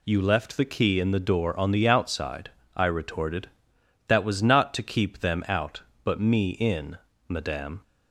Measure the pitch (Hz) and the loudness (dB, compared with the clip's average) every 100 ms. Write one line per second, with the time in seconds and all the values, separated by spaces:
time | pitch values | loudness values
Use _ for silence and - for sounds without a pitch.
0 | - 104 95 110 - - 135 - 110 92 | 2 2 4 2 0 -4 -4 2 2 4
1 | 92 98 92 90 85 90 98 104 113 120 | 2 0 2 0 0 0 0 2 4 2
2 | - - 65 71 - _ _ - 90 82 | 0 -6 -6 -8 -14 _ _ -2 -2 -2
3 | 76 - 80 85 - _ _ _ _ _ | -6 -6 -4 -6 -10 _ _ _ _ _
4 | - 110 101 98 113 139 - - 110 - | 0 0 2 0 4 4 2 -6 -4 -2
5 | 98 - 90 85 87 92 76 - - _ | -2 0 -2 -2 -2 -4 -4 -12 -20 _
6 | - 90 110 117 95 - 113 85 73 80 | -4 0 2 2 0 0 -2 -2 -6 -14
7 | _ _ _ 82 78 73 71 92 _ _ | _ _ _ -6 -4 -6 -8 -12 _ _
8 | _ | _